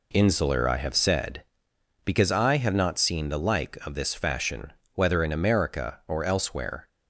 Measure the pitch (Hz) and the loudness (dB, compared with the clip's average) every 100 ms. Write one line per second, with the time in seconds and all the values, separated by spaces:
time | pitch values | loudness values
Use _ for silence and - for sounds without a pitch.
0 | _ 98 101 87 73 65 62 62 69 - | _ 4 4 4 2 2 2 0 -2 0
1 | - 80 - - _ _ _ _ _ _ | 2 0 -2 -10 _ _ _ _ _ _
2 | - 95 95 95 120 147 120 98 90 - | -2 2 2 4 2 2 2 2 2 0
3 | - 85 73 73 87 101 65 - 73 71 | -2 0 -2 -2 0 0 -2 -10 -8 -6
4 | 67 - 80 62 - 55 - - _ - | -6 -4 -4 -2 -4 -6 -12 -18 _ 0
5 | 92 85 80 78 95 113 80 - 60 - | 2 2 0 0 2 2 0 -4 -8 -10
6 | - 80 80 95 - 64 62 - - _ | -6 -4 0 -2 -2 -6 -6 -8 -14 _